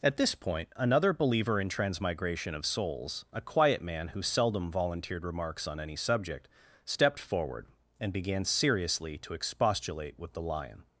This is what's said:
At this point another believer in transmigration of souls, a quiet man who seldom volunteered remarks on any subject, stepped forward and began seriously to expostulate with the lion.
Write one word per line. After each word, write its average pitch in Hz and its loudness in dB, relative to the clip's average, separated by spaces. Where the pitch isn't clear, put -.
At 143 2
this 269 4
point 85 -4
another 139 4
believer 113 4
in 95 0
transmigration 90 -2
of 76 -6
souls, 73 -4
a - -6
quiet 151 4
man 85 -4
who 98 -6
seldom 104 2
volunteered 85 -2
remarks 85 -4
on 76 -6
any 78 -8
subject, 87 -2
stepped 143 2
forward 67 -4
and 104 0
began 95 -2
seriously 87 0
to - -8
expostulate 78 -2
with 82 -10
the 85 -6
lion. 76 -6